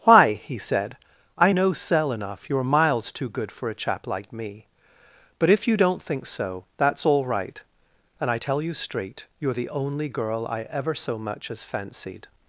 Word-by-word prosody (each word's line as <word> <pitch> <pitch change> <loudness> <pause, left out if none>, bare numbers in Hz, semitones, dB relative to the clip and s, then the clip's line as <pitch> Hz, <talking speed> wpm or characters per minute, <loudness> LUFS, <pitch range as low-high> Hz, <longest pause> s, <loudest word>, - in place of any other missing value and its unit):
"Why," 225 - +11
he 105 - -8
said, - - -1 0.4
"I 175 +3 +7
know 190 -1 +4
cell 155 -4 +2
enough 100 0 -8
you're 135 -2 +1
miles 145 -3 +3
too - - -6
good - - -5
for - - -6
a - - -7
chap - - -3
like 95 +2 -5
me 110 -2 -10 0.7
but 165 - +4
if 205 +4 +6
you 230 - +5
don't 185 -3 +3
think 145 -5 -5
so, 95 0 -4
that's 140 +3 +2
all 145 -3 +5
right. 100 -7 -4 0.6
And - - -1
I 120 - +2
tell 135 +5 -1
you 165 +1 -4
straight, 95 -8 -5
you're 135 -5 -1
the 120 0 -4
only 145 +1 -3
girl 115 -2 -3
I 115 -1 -4
ever 145 +5 -4
so 115 - -2
much 105 -1 -7
as - - -8
fancied." - - -7
135 Hz, 190 wpm, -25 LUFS, 110-155 Hz, 0.7 s, Why